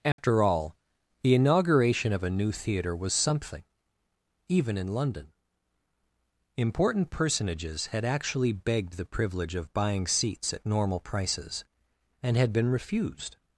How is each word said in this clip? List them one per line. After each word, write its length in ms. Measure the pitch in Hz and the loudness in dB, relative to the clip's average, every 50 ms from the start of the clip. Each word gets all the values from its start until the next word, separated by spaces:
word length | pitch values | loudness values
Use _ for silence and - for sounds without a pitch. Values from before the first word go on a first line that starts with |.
| _ | _
After 380 | 151 143 _ - 131 113 110 | -2 -2 _ 2 2 4 6
all, 340 | 104 101 87 80 78 82 - _ _ _ _ _ _ _ _ _ | 6 4 4 2 -2 -6 -10 _ _ _ _ _ _ _ _ _
the 140 | - 131 127 | 4 4 6
inauguration 760 | 127 131 139 156 190 180 170 160 135 120 120 120 - - 113 | 6 6 6 6 4 4 6 4 6 6 4 2 2 0 0
of 120 | 101 92 92 | 0 0 0
a 60 | 90 | 0
new 220 | 92 95 104 110 | 0 0 0 0
theatre 440 | 104 - - 113 104 92 87 87 85 | -2 -2 -2 -2 -2 0 -2 -2 -4
was 180 | 85 92 92 - | -4 -2 -2 0
something, 500 | - - 156 151 147 - - - 82 - _ _ _ _ _ _ _ _ _ _ _ _ _ _ _ _ - | 0 0 0 0 -2 -4 -8 -12 -14 -14 _ _ _ _ _ _ _ _ _ _ _ _ _ _ _ _ 0
even 260 | 180 185 143 113 101 | 2 2 2 2 -2
in 120 | 98 92 | -2 -2
London! 440 | 92 101 120 143 139 101 - 71 76 _ _ _ _ _ _ _ _ _ _ _ _ _ _ _ _ _ _ _ _ _ _ _ _ _ | -2 -2 0 -2 -2 -2 -4 -10 -14 _ _ _ _ _ _ _ _ _ _ _ _ _ _ _ _ _ _ _ _ _ _ _ _ _
Important 540 | - 120 113 - - 175 240 240 202 180 - | -2 -2 -2 0 2 0 2 2 0 -2 -2
personages 760 | - - 160 156 - - 110 95 85 78 85 80 80 80 - | -2 -2 -2 0 0 -2 -2 -4 -4 -4 -8 -8 -8 -8 -8
had 180 | - - 110 110 | -6 -6 -4 -2
actually 480 | 120 135 147 - - - 135 127 120 | -2 -4 -4 -4 -4 -2 0 0 0
begged 400 | 107 95 _ 113 117 113 98 87 | -2 -2 _ -2 -2 -2 -4 -6
the 120 | 87 87 90 | -8 -10 -10
privilege 520 | - - - 117 98 90 90 87 80 87 | -6 -4 -2 -2 -2 -2 -4 -4 -4 -4
of 160 | 90 82 - | -6 -8 -4
buying 340 | _ 104 101 104 101 98 90 | _ -2 0 0 0 -2 -2
seats 460 | - - - - 113 - _ - - | -2 -2 -2 -2 -2 -4 _ -8 -8
at 120 | - - _ | -8 -6 _
normal 360 | 107 107 107 104 98 92 87 | -2 0 0 0 0 -2 -4
prices, 640 | _ - - 101 95 90 - - - - - - - _ _ _ _ _ _ _ _ _ _ _ | _ -4 -4 -4 -2 -2 -4 -6 -8 -10 -12 -12 -12 _ _ _ _ _ _ _ _ _ _ _
and 140 | - 123 117 | -4 0 2
had 160 | 120 131 117 | 2 2 2
been 160 | 104 117 113 123 | 2 2 2 2
refused. 680 | 127 123 - - 202 226 202 - - - - - - _ _ _ _ | 0 -2 -2 -2 -4 -2 -2 -4 -6 -10 -16 -16 -16 _ _ _ _